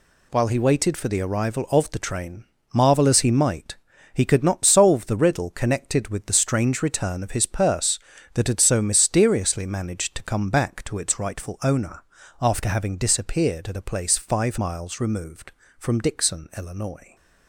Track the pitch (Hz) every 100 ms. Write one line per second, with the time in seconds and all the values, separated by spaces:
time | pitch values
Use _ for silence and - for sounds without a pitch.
0 | _ _ _ 127 117 120 127 143 180 156
1 | 120 101 92 101 113 127 127 143 151 -
2 | - 92 87 92 - _ _ 120 131 143
3 | 139 135 120 123 147 80 - - _ _
4 | - - 127 135 151 - - 190 202 135
5 | - 107 170 170 87 - 120 135 _ 143
6 | 107 101 - - - 113 120 131 156 -
7 | 101 90 95 120 - - 185 90 - -
8 | - - - - 123 113 - 117 104 104
9 | - 165 226 156 92 - 95 98 90 87
10 | - - - 107 101 135 123 - - 101
11 | 85 - 101 - - - 135 139 98 -
12 | _ _ - _ 123 104 110 101 101 95
13 | 120 - - - 156 82 95 95 - 101
14 | 87 - - 110 117 - 95 85 87 -
15 | 117 104 80 80 - _ _ _ - 117
16 | 151 - - 85 80 - 87 92 104 82
17 | - _ _ _